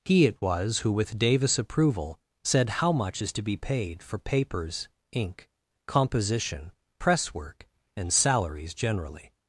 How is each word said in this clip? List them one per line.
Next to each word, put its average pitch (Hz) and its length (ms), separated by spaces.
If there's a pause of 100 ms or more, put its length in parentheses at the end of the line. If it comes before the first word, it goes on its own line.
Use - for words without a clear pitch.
He 185 220
it 107 160
was 95 380
who 110 120
with 107 280
Davis' 127 400
approval 104 600 (240)
said 127 260
how 170 220
much 107 300
is 104 140
to 113 80
be 104 160
paid 95 440
for - 160
papers, 90 720 (240)
ink, 95 380 (360)
composition, 107 840 (260)
press - 360
work, 76 340 (280)
and 87 180
salaries 82 600
generally. 90 580 (160)